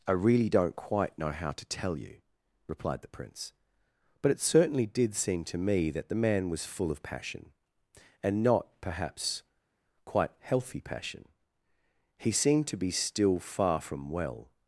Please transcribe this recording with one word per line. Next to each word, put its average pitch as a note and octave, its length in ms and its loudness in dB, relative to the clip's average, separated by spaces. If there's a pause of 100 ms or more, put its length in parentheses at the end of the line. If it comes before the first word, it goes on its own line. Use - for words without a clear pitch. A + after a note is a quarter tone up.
"I G2 60 2
really A2 360 4
don't F2+ 260 4
quite - 440 -2
know D2+ 120 -2
how D#2 200 -6
to - 140 -12
tell F#2 300 -4
you," C2 280 -8 (480)
replied D2 340 -4
the - 120 -20
prince, - 380 -14 (720)
"but C#3+ 80 4
it - 240 0
certainly D#3 320 6
did G#2+ 300 0
seem F2 300 -2
to - 120 -6
me F2+ 320 2
that D2 180 -8
the A2 140 0
man G2+ 280 2
was E2 160 -6
full E2+ 260 -4
of D2 100 -6
passion, - 500 -12 (680)
and G2+ 200 2
not, A#2 400 2
perhaps, - 600 -6 (640)
quite F#2 340 2
healthy C3 400 -2
passion. - 480 -10 (880)
He A2+ 140 0
seemed D3 360 4
to G#2 100 -6
be F#2 140 -2
still G2 480 2
far E2+ 420 0
from C#2 280 -8
well. C#2+ 440 -6 (140)